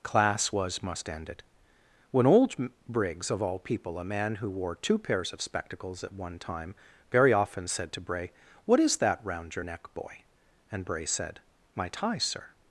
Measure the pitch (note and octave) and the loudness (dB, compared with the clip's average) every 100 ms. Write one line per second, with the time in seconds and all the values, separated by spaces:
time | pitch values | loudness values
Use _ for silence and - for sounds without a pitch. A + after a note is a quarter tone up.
0 | - A2+ G#2 G#2 - G#2 F#2 - G2 E2+ | 2 4 4 2 0 0 -2 -4 -6 -6
1 | - D#2+ D#2+ - - _ _ _ _ _ | -6 -8 -10 -12 -18 _ _ _ _ _
2 | _ C3 B2 G#3 C4 - B2 _ - A#2 | _ 4 8 8 6 0 -6 _ -4 0
3 | F#2+ E2 - G#2+ G2+ F#2+ - A2 F2 E2+ | 0 -2 -4 -2 -2 -4 -4 -4 -4 -8
4 | F2+ G#2 G#2+ G2+ G#2+ F#2+ F2+ E2+ - A3 | -4 -2 -2 -2 -4 -4 -4 -4 0 0
5 | - G2+ F2 - - G#2 - - F#2+ F#2 | 2 -2 -2 -8 -6 -6 -8 -10 -10 -8
6 | - G2 F2+ F2 - E2 E2 - - - | -10 -8 -10 -10 -8 -8 -10 -14 -20 -20
7 | _ B2 C3+ G#2 G2+ - F2 - E2+ - | _ 6 8 6 2 -2 -6 -4 -6 -8
8 | F2+ F2+ F2+ _ - - - B3+ D#4+ - | -6 -6 -6 _ -20 -12 4 4 6 4
9 | A2 F2+ G2+ E2+ E2+ F2+ E2+ E2+ - - | 2 2 -4 -6 -6 -8 -6 -10 -10 -10
10 | - - _ _ _ _ _ G2+ F2+ E2 | -10 -14 _ _ _ _ _ -8 -4 -4
11 | D#2 - D#2+ - _ _ _ - F2+ - | -2 -4 -4 -8 _ _ _ -6 -6 -2
12 | G#3+ G#3+ - - - _ _ | -2 0 -2 -4 -12 _ _